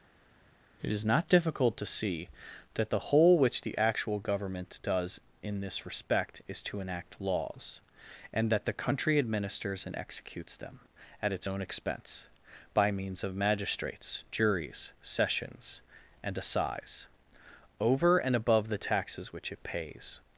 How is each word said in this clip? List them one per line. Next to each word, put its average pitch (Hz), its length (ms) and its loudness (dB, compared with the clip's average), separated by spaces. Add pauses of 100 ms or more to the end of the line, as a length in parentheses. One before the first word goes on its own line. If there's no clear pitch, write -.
(840)
It - 80 -4
is 104 140 0
not 117 240 4
difficult 160 500 4
to 104 80 -4
see, 90 420 0 (460)
that - 180 0
the - 200 0
whole 165 280 8
which 131 240 4
the - 160 -6
actual 110 420 0
government 98 640 -4
does 92 360 0 (220)
in 104 200 -4
this - 240 -4
respect, - 640 -2
is - 140 -6
to - 180 -6
enact 92 420 -8
laws, - 580 -2 (540)
and 113 160 0
that 107 160 2
the 101 80 0
country 147 460 2
administers 101 680 -2
and 90 100 -6
executes - 600 -10
them, - 240 -14 (420)
at 104 100 0
its 95 160 -4
own 98 140 -2
expense, - 680 -6 (480)
by 104 160 6
means 95 320 -4
of 95 140 -4
magistrates, - 960 -2
juries, 95 600 0 (100)
sessions, - 800 -2 (400)
and 98 160 -4
assize, - 680 0 (720)
over 143 380 4
and 127 180 2
above 110 320 4
the 107 100 -2
taxes - 540 -2
which - 200 -8
it - 120 -12
pays. - 560 -8 (180)